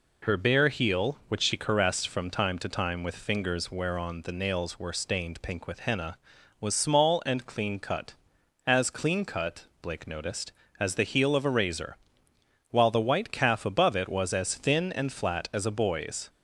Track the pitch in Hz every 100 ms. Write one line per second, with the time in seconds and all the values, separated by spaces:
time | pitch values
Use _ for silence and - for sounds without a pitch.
0 | _ _ - 98 123 131 147 - 117 90
1 | 113 143 - 107 - - - 107 92 -
2 | - - 90 - 98 90 95 - 90 87
3 | 87 - - 104 92 87 85 92 90 87
4 | 85 85 80 90 98 92 87 - 87 -
5 | - 98 85 82 - 87 - 90 - 104
6 | 82 - _ - - _ 104 - 151 147
7 | 156 170 - 127 - - 104 101 - 87
8 | - - _ _ _ _ - 127 123 -
9 | 151 185 196 90 85 - - _ 87 80
10 | - 78 82 - - _ _ _ 98 -
11 | 104 139 139 143 139 120 92 80 80 -
12 | _ _ _ _ _ _ _ 117 117 113
13 | 113 156 233 - 127 110 107 95 180 95
14 | 92 95 92 98 92 - - 151 185 -
15 | 135 - 95 85 - 107 104 104 107 80
16 | - - - _